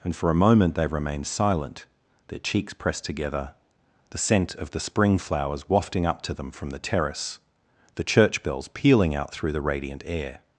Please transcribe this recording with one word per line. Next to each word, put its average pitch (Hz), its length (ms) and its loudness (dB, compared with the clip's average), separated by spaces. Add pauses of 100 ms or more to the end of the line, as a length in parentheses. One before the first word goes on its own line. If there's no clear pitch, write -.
And 85 120 -4
for 87 140 0
a 80 60 4
moment 95 400 6
they 80 120 0
remained 73 400 -4
silent, 87 600 -2 (420)
their - 100 -12
cheeks - 360 -4
pressed - 300 -4
together, 71 500 -6 (560)
the - 80 -10
scent 92 380 2
of - 160 -10
the - 80 -6
spring 101 380 2
flowers 71 520 -4
wafting 92 360 2
up 82 160 -2
to - 120 -6
them 65 180 -10
from 73 180 -10
the 69 80 -8
terrace, - 600 -4 (560)
the 85 80 -4
church - 380 4
bells 69 260 -6
pealing 104 460 4
out 71 180 -4
through 80 200 -4
the 73 100 -4
radiant 69 440 -4
air. 76 340 -8 (200)